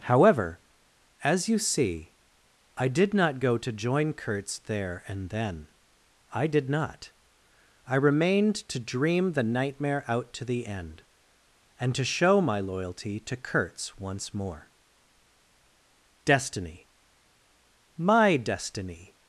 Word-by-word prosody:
"However, 125 - +5 0.6
as 180 0 +2
you 225 -1 +3
see, 85 - 0 0.6
I 125 - 0
did 190 +11 +3
not 165 -9 +3
go 125 -3 +2
to 115 +2 -6
join 130 +8 0
Kurtz 100 -7 -5
there 95 -5 -6
and 95 -3 -8
then. 100 -8 -5 0.6
I 135 +8 0
did 150 -3 +1
not. 150 0 -3 0.7
I 130 - -1
remained 175 +9 +4
to 130 - -4
dream 165 +10 +1
the 135 -4 +1
nightmare 140 +4 -1
out 120 +1 -2
to - - -8
the 120 -1 -4
end, 85 -6 -11 0.8
and 125 +1 0
to 135 - 0
show 175 +10 +5
my 130 - +1
loyalty 95 +2 -7
to 130 - -7
Kurtz 125 - -3
once 95 +1 -8
more. 95 -7 -8 1.5
Destiny. 110 - +1 1.1
My 205 -1 +6
destiny! 95 -6 -7
125 Hz, 120 wpm, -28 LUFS, 100-150 Hz, 1.5 s, My